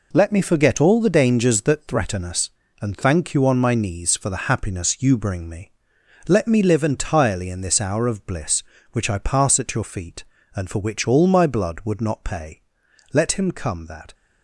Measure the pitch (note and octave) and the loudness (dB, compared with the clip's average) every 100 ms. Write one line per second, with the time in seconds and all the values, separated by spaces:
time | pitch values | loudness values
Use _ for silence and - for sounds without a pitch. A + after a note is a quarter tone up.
0 | _ D#3 G3+ G#3 - E3 C#3+ - D3+ A3+ | _ 2 4 2 2 4 2 4 4 4
1 | A3 D#3+ B2 B2 B2 G#2 - D3+ - B2 | 4 4 4 4 2 2 0 -2 -2 -6
2 | G2 G2 F2 - - _ _ _ G#2 F#2+ | -4 -6 -6 -6 -6 _ _ _ -8 -2
3 | C3+ E3 - D3 C3 B2+ B2 A#2 G2+ E2+ | 2 2 2 2 2 4 2 2 -2 -4
4 | F2 - G#2+ F#2 - B2+ G#2+ F#2 E2+ - | -4 -4 -4 -6 -2 -2 -2 -4 -4 0
5 | C3 B2 G#2 F2+ E2 E2 - _ _ _ | 2 2 0 -6 -10 -14 -18 _ _ _
6 | _ _ - G3+ A#3 A3 F#3 D#3+ D3+ B2+ | _ _ 2 2 4 2 4 2 2 -2
7 | - D#3 B2 F#2 F#2 F#2 F#2 - G2 G#2 | 0 2 2 0 -6 -6 -2 -2 -2 -2
8 | A#2+ G#2 - F2 D2 - - _ _ A#2 | -2 -4 -8 -8 -4 -4 -6 _ _ -6
9 | - G2+ - C3+ C#3 - A#2+ A#2 G2+ - | -4 -4 0 2 2 2 -2 -6 -6 -8
10 | E2+ - - _ _ - F#2 G#2+ G#2 G#2 | -12 -16 -20 _ _ -8 -6 -4 -4 -4
11 | - C3+ F3+ F#3 E3 A#2+ F2 E2 A2 G2+ | 2 4 4 4 2 0 -4 -6 -6 -4
12 | G#2+ - - F2 D#2 - _ _ _ _ | -4 -4 -8 -10 -12 -18 _ _ _ _
13 | _ - D#3+ - F#3 - B2 F2 E2 D#2+ | _ -2 0 -2 -4 -4 -8 -8 -12 -16
14 | - _ _ _ | -18 _ _ _